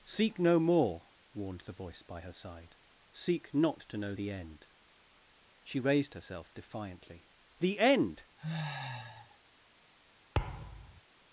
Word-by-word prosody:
"Seek 215 Hz, -2 st, +1 dB
no 170 Hz, -1 st, +7 dB
more!" 155 Hz, -, +4 dB, 0.2 s
warned 95 Hz, -4 st, -8 dB
the -, -, -12 dB
voice -, -, -11 dB
by 85 Hz, -, -12 dB
her 90 Hz, +1 st, -13 dB
side. 85 Hz, -1 st, -12 dB, 0.3 s
"Seek 170 Hz, -3 st, -1 dB
not 155 Hz, +3 st, +3 dB
to 110 Hz, -, -10 dB
know 100 Hz, -1 st, -4 dB
the 100 Hz, +1 st, -4 dB
end!" 80 Hz, -6 st, -11 dB, 1.0 s
She 135 Hz, -, -3 dB
raised 140 Hz, +2 st, +3 dB
herself -, -, -10 dB
defiantly. 90 Hz, -5 st, -12 dB, 0.3 s
"The 185 Hz, +3 st, +1 dB
end!" 265 Hz, +5 st, +6 dB
105 Hz, 110 wpm, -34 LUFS, -, 1.0 s, no